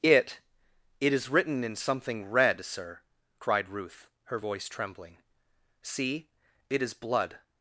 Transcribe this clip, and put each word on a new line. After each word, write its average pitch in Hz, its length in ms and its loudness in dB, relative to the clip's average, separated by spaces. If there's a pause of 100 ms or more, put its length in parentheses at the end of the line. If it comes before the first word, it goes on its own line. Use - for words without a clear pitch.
"It 151 380 6 (580)
it 139 140 4
is 127 160 -2
written 143 340 0
in 110 120 -6
something 120 500 -4
red, 104 400 2
sir," 87 360 -12 (380)
cried 101 300 0
Ruth, 98 400 -10 (160)
her 120 140 -6
voice 104 320 -4
trembling. 92 500 -10 (640)
"See! 139 460 -6 (400)
It 135 140 0
is 117 100 -4
blood!" 113 460 -2 (220)